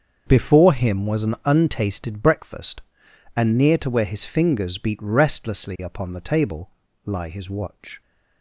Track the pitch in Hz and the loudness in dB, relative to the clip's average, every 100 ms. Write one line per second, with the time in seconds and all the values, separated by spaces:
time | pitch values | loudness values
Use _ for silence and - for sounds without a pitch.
0 | _ _ - 127 - 147 180 127 120 98 | _ _ 2 2 6 6 6 4 0 0
1 | 101 107 110 117 143 151 165 - 104 - | -2 -2 -2 -2 2 2 2 0 -2 -2
2 | 120 107 151 156 - - - - - _ | -8 0 0 0 -6 -12 -12 -12 -18 _
3 | _ _ - - 113 117 143 165 131 120 | _ _ -10 -2 0 4 4 2 0 -2
4 | 101 104 - - 170 120 90 90 110 107 | -2 -4 -4 0 0 0 -4 -4 -6 -6
5 | 104 113 147 - 113 101 - 95 90 - | -2 2 2 0 -4 -6 -6 -8 -10 -8
6 | 90 90 - 160 127 78 87 _ _ _ | -10 -10 -4 -2 -2 -4 -12 _ _ _
7 | - 95 85 92 92 101 92 _ - - | -8 -6 -6 -10 -10 -8 -8 _ -20 -20
8 | _ _ _ _ | _ _ _ _